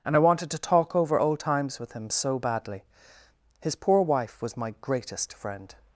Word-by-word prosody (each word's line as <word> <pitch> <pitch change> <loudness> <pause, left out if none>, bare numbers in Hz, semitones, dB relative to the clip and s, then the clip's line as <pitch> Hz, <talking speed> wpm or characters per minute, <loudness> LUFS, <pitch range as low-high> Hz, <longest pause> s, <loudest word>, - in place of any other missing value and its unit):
And 150 +2 +4
I 155 +2 +8
wanted 170 -2 +4
to 160 - -2
talk 170 +2 +3
over 160 -3 +3
old 150 0 +2
times 145 -3 -1
with 120 - -11
him 110 -2 -11
so 130 +2 +1
badly. 110 -5 -4 0.7
His 155 -2 -3
poor 195 0 +4
wife 135 -10 -1
was 120 - -5
my 115 -3 -6
greatest 130 -4 -3
friend. 100 -2 -11
140 Hz, 190 wpm, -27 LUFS, 115-160 Hz, 0.7 s, I